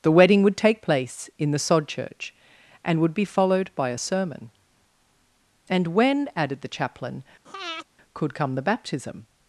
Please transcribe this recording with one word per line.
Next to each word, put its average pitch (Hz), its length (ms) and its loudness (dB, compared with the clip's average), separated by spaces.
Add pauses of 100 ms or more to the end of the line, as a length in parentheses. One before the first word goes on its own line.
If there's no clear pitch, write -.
The 160 100 4
wedding 180 320 8
would 196 140 4
take 220 240 2
place 131 560 -4
in 147 140 -2
the 147 80 0
sod 160 280 0
church, - 460 -12 (500)
and 165 160 0
would 165 140 0
be 208 120 -2
followed 190 500 0
by 135 140 -2
a 120 80 -6
sermon. 165 560 -6 (1160)
"And 180 200 0
when," 262 460 2
added 143 260 -2
the 131 60 -12
chaplain, 131 560 -8 (920)
"could 147 200 -4
come 131 220 -2
the 135 60 -4
baptism." 139 640 -6 (220)